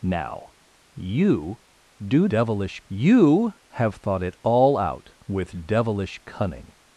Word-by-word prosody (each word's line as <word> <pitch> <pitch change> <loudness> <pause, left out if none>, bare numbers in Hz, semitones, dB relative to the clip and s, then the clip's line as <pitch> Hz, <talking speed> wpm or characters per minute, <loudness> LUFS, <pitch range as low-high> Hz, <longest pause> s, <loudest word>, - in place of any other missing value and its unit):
Now 90 -2 -6 0.4
you 145 - -1 0.5
do 145 - +3
devilish. 110 - -2
You 180 - +5 0.2
have 110 -5 -2
thought 95 -2 -4
it 90 0 -6
all 130 +4 +5
out - - -5
with 95 -3 -6
devilish 110 -2 -2
cunning. - - -8
110 Hz, 110 wpm, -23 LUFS, 95-140 Hz, 0.5 s, You